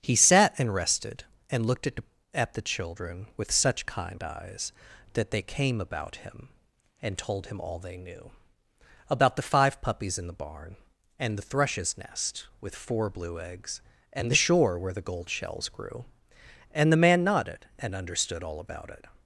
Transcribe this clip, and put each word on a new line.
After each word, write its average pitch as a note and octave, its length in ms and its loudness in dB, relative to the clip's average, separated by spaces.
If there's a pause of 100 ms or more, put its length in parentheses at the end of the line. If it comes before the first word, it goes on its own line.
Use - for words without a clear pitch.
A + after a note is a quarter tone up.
He B2+ 120 2
sat F#3+ 420 8
and A#2 160 2
rested, - 520 -2 (260)
and A#2 140 2
looked B2+ 200 0
at - 140 -2 (340)
at B2+ 200 -2
the A2+ 80 -4
children F2+ 680 -6 (100)
with - 140 -4
such - 340 2
kind - 380 -8
eyes E2 480 -10 (420)
that A2 180 0
they G#2 120 0
came C3 360 -2
about - 440 -8
him, - 260 -16 (540)
and G2+ 160 -4
told G2 280 -4
him G2+ 140 -8
all F2 160 -6
they F2+ 200 -10
knew; F2+ 340 -14 (800)
about B2+ 240 4
the - 80 -2
five C#3 360 4
puppies G2+ 380 -2
in F2+ 80 -6
the E2+ 80 -10
barn, D2+ 420 -12 (440)
and A2 180 0
the G2 80 -8
thrush's C3 540 -2
nest - 480 -8 (120)
with G2 140 -8
four A2 380 -2
blue E2+ 280 -6
eggs, F2 420 -10 (300)
and A#2+ 200 -2
the C#3+ 100 6
shore C3 380 4
where F#2 140 -4
the F#2 120 -8
gold F2 240 -6
shells - 400 -6
grew; - 360 -10 (680)
and D#3 200 6
the D#3+ 120 8
man F3 200 8
nodded F3+ 440 0 (100)
and G2+ 160 -4
understood F2 500 -4
all D#2 160 -8
about D#2 300 -10
it. - 160 -18 (200)